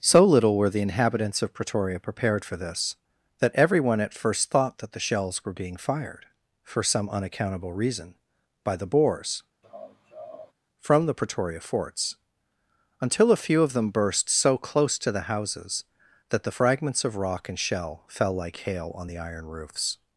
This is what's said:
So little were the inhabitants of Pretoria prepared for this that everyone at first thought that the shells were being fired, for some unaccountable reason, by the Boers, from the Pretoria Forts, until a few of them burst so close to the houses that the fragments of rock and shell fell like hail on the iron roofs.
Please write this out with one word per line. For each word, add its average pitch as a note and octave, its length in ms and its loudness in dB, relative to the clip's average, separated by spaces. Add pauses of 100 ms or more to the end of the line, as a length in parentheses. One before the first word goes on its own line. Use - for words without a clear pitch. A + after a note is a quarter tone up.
So F3 220 10
little A2+ 320 6
were G2+ 140 4
the G#2 100 0
inhabitants G#2+ 600 0
of G#2 100 -6
Pretoria F#2+ 460 -2
prepared G#2 440 -2
for - 140 -8
this - 380 -6 (420)
that A#2+ 160 2
everyone C#3 480 4
at G#2 140 -4
first - 340 -2
thought C3 300 0
that - 140 -12
the A2 60 -12
shells G2 460 -2
were G2 80 -6
being F2+ 220 -8
fired, C3+ 520 -6 (360)
for - 200 -4
some G#2 260 0
unaccountable F#2+ 640 -4
reason, G2 420 -4 (480)
by G2 120 0
the F#2 100 -6
Boers, A#2 560 0 (1400)
from D3+ 260 4
the D3+ 80 -2
Pretoria E2+ 480 -6
Forts, - 560 -6 (840)
until G#3 300 4
a G3+ 120 4
few D#3+ 180 4
of D3 120 2
them A2 180 0
burst G2+ 380 0
so C3+ 280 2
close - 400 0
to - 140 -2
the G2+ 180 -6
houses - 540 -6 (460)
that A2 140 -2
the G#2+ 80 -4
fragments B2+ 540 0
of A2 140 -4
rock F#2 320 -4
and F#2 100 -8
shell D#2+ 480 -6
fell G2 260 -2
like F2 240 -6
hail F2 380 -8
on F2 140 -10
the E2+ 120 -10
iron E2 260 -10
roofs. D#2 540 -8 (180)